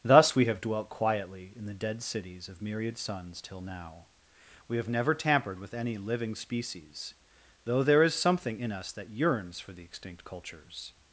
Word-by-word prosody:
Thus 155 +6 +10
we 130 -1 +6
have 110 -5 -1
dwelt 110 -1 -3
quietly 95 -3 -3
in 110 -3 -12
the 105 -1 -9
dead 110 +3 -5
cities 90 -6 -7
of 95 -3 -17
myriad 110 +2 -5
suns 90 -6 -7
till 95 +1 -12
now. 85 -3 -13 0.6
We 120 - -2
have 115 -1 -3
never 120 +6 +2
tampered 145 -11 +2
with 100 +3 -14
any 120 -1 -4
living 115 +2 -4
species, 90 -11 -7 0.5
though 125 +3 +2
there 150 +2 +8
is 165 -1 +4
something 160 -8 +1
in 120 -3 -5
us 95 -3 -7
that 115 - -12
yearns 110 - 0
for 100 - -12
the 90 -1 -16
extinct 85 +1 -14
cultures. 90 -2 -13
110 Hz, 185 wpm, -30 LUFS, 95-120 Hz, 0.6 s, Thus